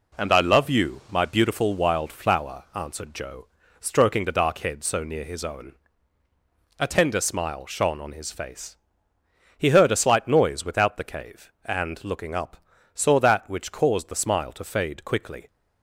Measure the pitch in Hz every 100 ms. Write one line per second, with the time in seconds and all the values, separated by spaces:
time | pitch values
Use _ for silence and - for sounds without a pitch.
0 | _ - 98 92 87 113 143 127 78 64
1 | - 90 87 107 113 - 110 95 85 82
2 | 78 - - 87 69 65 - - 76 -
3 | 76 76 67 67 - _ _ _ - -
4 | 113 113 92 87 82 - 90 73 - 90
5 | 78 80 73 87 82 69 62 _ _ _
6 | _ _ _ _ _ _ _ - 139 -
7 | 160 104 - 92 82 71 67 - 87 76
8 | 73 73 76 - 67 - - _ _ _
9 | _ _ _ _ _ _ 147 165 147 110
10 | 131 113 - 151 95 71 87 104 104 -
11 | - 78 58 - - _ - 92 85 -
12 | 104 90 85 87 78 - _ _ _ -
13 | - 143 123 107 - 95 - - 147 101
14 | - - 107 95 67 - 98 110 85 73
15 | - 113 - 69 - _ _ _